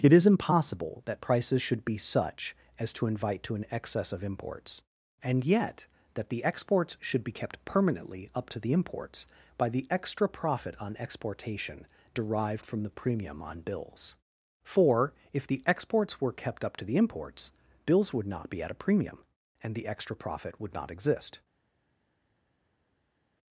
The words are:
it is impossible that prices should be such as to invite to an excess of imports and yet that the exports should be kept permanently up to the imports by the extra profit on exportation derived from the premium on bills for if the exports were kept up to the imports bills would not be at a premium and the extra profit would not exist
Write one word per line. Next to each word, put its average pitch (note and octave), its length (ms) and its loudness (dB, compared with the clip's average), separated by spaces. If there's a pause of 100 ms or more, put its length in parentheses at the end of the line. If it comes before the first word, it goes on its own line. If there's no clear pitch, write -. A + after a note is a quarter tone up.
it C#3+ 120 10
is F3 120 10
impossible D#3 800 4
that G#2+ 160 -6
prices B2 400 2
should A2+ 260 -2
be A2 120 -2
such - 580 -2 (240)
as A#2 140 -2
to - 140 -2
invite G#2 360 -2
to A2+ 140 -4
an G#2 120 -4
excess - 440 -4
of F#2 100 -6
imports - 600 -6 (380)
and B2+ 240 0
yet G3 420 0 (280)
that A2 140 -6
the A#2+ 160 -4
exports E3+ 560 0
should - 240 -2
be A#2 80 -4
kept - 320 -8
permanently G2 680 0
up - 180 -6
to A2 100 -8
the A2+ 100 -2
imports - 560 -2 (300)
by A#2+ 120 2
the B2+ 220 -2
extra F#3 380 -2
profit B2+ 520 -4
on G#2 180 -8
exportation - 840 -8 (300)
derived G#2+ 500 -2
from G#2+ 200 -4
the G#2 80 -6
premium F#2+ 500 -4
on D#2+ 200 -10
bills - 540 -8 (460)
for C#3 540 6 (180)
if C#3 140 -2
the C3+ 180 -2
exports - 560 0
were B2+ 220 -2
kept - 200 -4
up - 140 -4
to G2 80 -8
the A#2 120 0
imports - 540 0 (360)
bills F#3+ 260 4
would G#2 140 -2
not F2 240 -6
be E2+ 100 -6
at D#2+ 80 -6
a - 80 -10
premium - 480 0 (380)
and A2 100 -4
the G#2+ 140 -6
extra - 280 -4
profit - 440 -8
would G#2 160 -8
not D2+ 160 -8
exist G#2 480 -2 (2250)